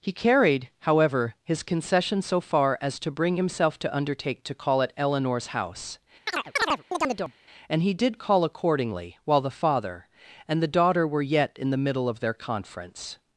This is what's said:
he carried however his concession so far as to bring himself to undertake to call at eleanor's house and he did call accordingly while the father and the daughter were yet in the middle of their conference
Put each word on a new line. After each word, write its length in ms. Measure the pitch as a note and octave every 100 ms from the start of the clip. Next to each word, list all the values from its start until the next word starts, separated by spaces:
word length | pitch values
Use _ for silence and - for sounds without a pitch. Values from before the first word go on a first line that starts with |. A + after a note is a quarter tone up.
he 120 | -
carried 560 | - A3+ C4+ G3 C3+ B2+ _
however 560 | - D#3 D#3 C3 A#2 -
his 180 | - D#3+
concession 600 | - E3 - F#3 - G3
so 180 | - F3+
far 400 | - D#3 C#3 C3
as 200 | C#3 -
to 100 | E3
bring 240 | C#3+ E3+
himself 420 | F3+ F3+ - D#3+ -
to 180 | - C#3
undertake 480 | C#3+ C#3+ C#3+ -
to 100 | -
call 260 | C#3 - C3
at 120 | C3
eleanor's 520 | - C#3+ C#3+ C3 B2 -
house 520 | A#2+ F2+ - - - _ - - F4+ - - G#4+ E4+ - F4 D4 G#3 F3 _ _ - -
and 160 | D#3+
he 100 | F#3
did 240 | F#3 B3 A3+
call 280 | - F#3+ E3
accordingly 720 | - E3+ D3 A#2 F#2 F2 - -
while 160 | D3
the 100 | C3
father 560 | - D#3+ C3+ G2+ F2 _ _ - - -
and 160 | D#3+
the 40 | D#3+
daughter 380 | F3 F3 F3 D#3+
were 160 | D3
yet 300 | C#3 D3+ C#3 -
in 120 | C3+
the 80 | C3+
middle 300 | C#3 C3 B2
of 140 | A2
their 120 | A2+
conference 840 | A2+ - G#2+ - - F2+ - - - _